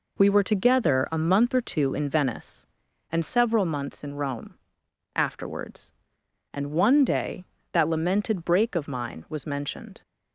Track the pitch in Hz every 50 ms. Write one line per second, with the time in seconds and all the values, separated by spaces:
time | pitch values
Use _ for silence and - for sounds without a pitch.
0 | _ _ _ - 196 202 196 202 190 - 214 190 196 247 254 262 226 165 131 131
1 | - - 160 156 160 165 180 214 240 240 - 254 240 - - 156 143 135 113 131
2 | 151 143 135 156 139 127 - - - - - - - _ _ _ _ _ _ _
3 | _ _ - 165 160 - - 247 240 226 226 220 190 170 156 143 139 139 - -
4 | - 143 143 143 143 135 123 113 - - - _ _ _ _ _ _ _ _ _
5 | _ _ _ - 151 143 - - - - - - - - - - - - _ _
6 | _ _ _ _ _ _ _ _ _ _ - 143 143 143 147 160 190 233 277 302
7 | 277 220 147 131 110 - - - 185 _ _ _ _ _ - 170 156 160 160 160
8 | 160 175 190 208 202 - 214 175 - - 175 190 226 - - 170 147 - 139 123
9 | 120 113 - - 165 _ 156 147 - 151 143 143 143 - - - - - 185 -
10 | _ _ _ _ _ _